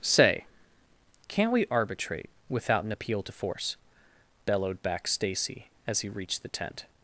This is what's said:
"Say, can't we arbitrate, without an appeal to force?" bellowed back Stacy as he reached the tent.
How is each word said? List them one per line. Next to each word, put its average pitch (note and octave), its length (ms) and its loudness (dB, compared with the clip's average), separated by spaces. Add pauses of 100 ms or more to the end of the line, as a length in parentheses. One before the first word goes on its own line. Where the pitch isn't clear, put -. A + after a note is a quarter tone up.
"Say, F#2 440 4 (800)
can't A3 240 2
we A#3+ 200 4
arbitrate, G2+ 580 -2 (200)
without A2+ 340 2
an A2 80 -4
appeal G#2 340 -2
to - 80 -10
force?" - 440 -6 (720)
bellowed G2 360 0
back F2 260 -2
Stacy - 600 -4 (180)
as A2 140 -2
he G2+ 100 -4
reached G2 320 -6
the - 60 -12
tent. - 380 -10 (180)